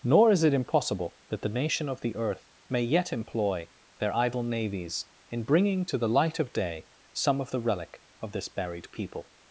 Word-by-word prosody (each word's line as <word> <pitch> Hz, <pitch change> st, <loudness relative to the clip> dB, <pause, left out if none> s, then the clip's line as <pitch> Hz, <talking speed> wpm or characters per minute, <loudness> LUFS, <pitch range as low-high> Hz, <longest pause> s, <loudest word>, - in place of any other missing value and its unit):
Nor 210 Hz, -, +8 dB
is 180 Hz, -5 st, +5 dB
it 155 Hz, -3 st, +6 dB
impossible 100 Hz, -9 st, 0 dB
that -, -, -4 dB
the 105 Hz, -, -1 dB
nation 145 Hz, +6 st, 0 dB
of 130 Hz, -1 st, -4 dB
the 120 Hz, -2 st, -3 dB
earth 115 Hz, -2 st, -3 dB, 0.2 s
may 125 Hz, -1 st, +1 dB
yet 165 Hz, +10 st, +2 dB
employ 100 Hz, -7 st, -2 dB, 0.3 s
their -, -, 0 dB
idle 120 Hz, +1 st, +1 dB
navies 105 Hz, -7 st, -3 dB, 0.2 s
in 120 Hz, -1 st, -4 dB
bringing 185 Hz, -, +4 dB
to 180 Hz, -, -1 dB
the 115 Hz, -2 st, 0 dB
light 160 Hz, +8 st, +3 dB
of 145 Hz, -6 st, -1 dB
day 85 Hz, -5 st, -3 dB, 0.3 s
some 140 Hz, -1 st, +2 dB
of 130 Hz, -, -6 dB
the 130 Hz, -, 0 dB
relic 105 Hz, -8 st, -3 dB, 0.2 s
of -, -, -7 dB
this -, -, -4 dB
buried 85 Hz, -1 st, -6 dB
people. -, -, -8 dB
120 Hz, 195 wpm, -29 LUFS, 105-145 Hz, 0.3 s, Nor